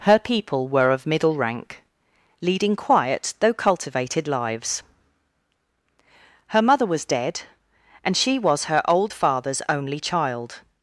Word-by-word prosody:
Her 210 +2 +7
people 210 - -2
were 130 -1 +3
of 130 0 0
middle 160 0 +1
rank, 120 -4 -5 0.6
leading 190 +4 +1
quiet - - +1
though 220 +2 +4
cultivated 160 - -1
lives. 120 -4 -3 1.7
Her 220 +1 +3
mother 255 +1 +4
was 160 -6 -2
dead, - - -2 0.6
and 185 -1 0
she 265 +1 +3
was 145 - +1
her 155 -1 +2
old 185 +6 +2
father's 130 0 -1
only 145 -2 -2
child. 130 -9 -3
155 Hz, 125 wpm, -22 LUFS, 130-200 Hz, 1.7 s, Her